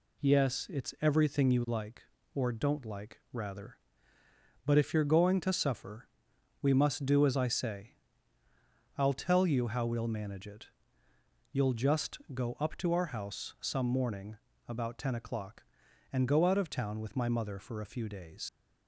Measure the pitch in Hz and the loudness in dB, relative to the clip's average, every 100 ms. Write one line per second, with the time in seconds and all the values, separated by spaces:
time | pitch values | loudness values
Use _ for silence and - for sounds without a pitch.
0 | _ _ 139 139 135 - - 156 - - | _ _ 4 4 4 -2 -6 -8 -8 -2
1 | 156 147 151 - 131 123 120 113 107 - | 2 4 2 4 4 4 2 -4 -4 -14
2 | _ _ _ 139 123 113 143 147 117 101 | _ _ _ -2 -2 0 -2 -2 -4 -8
3 | 107 - _ 120 104 98 104 - _ _ | -10 -16 _ -6 -6 -6 -12 -18 _ _
4 | _ _ _ _ _ _ 139 147 143 160 | _ _ _ _ _ _ 4 4 4 0
5 | 147 160 180 185 190 180 143 123 110 107 | 4 4 4 2 0 -2 -2 -4 -8 -14
6 | - _ _ _ _ _ 139 135 143 - | -16 _ _ _ _ _ 4 4 4 2
7 | 135 143 143 131 127 - 120 101 - _ | 2 4 4 4 0 -2 -4 -6 -12 _
8 | _ _ _ _ _ _ _ _ _ - | _ _ _ _ _ _ _ _ _ 0
9 | 139 135 - 180 185 131 120 120 117 117 | 0 0 2 4 4 2 0 -2 0 0
10 | 117 110 104 98 104 104 - _ _ _ | -2 -2 -4 -8 -10 -16 -18 _ _ _
11 | _ _ _ _ _ 135 135 117 135 151 | _ _ _ _ _ 0 2 2 2 0
12 | - - - 127 120 - 151 - 175 175 | -2 -12 -10 -6 -4 -4 -6 -2 0 0
13 | 170 117 101 - - - - 139 123 127 | -2 -4 -6 -8 -12 -10 -6 -2 0 0
14 | 123 101 98 107 _ _ - 117 117 123 | 0 -4 -8 -14 _ _ -10 -6 -6 -4
15 | 139 120 - 117 98 - _ _ _ _ | -4 -4 -4 -6 -6 -14 _ _ _ _
16 | _ 131 127 147 175 196 180 - 107 107 | _ -2 2 4 4 2 -2 -4 -4 -4
17 | 110 131 120 117 104 98 - 110 107 - | -4 -2 0 -2 -2 -8 -8 -8 -6 -6
18 | 110 101 85 90 - _ _ _ | -6 -8 -14 -12 -14 _ _ _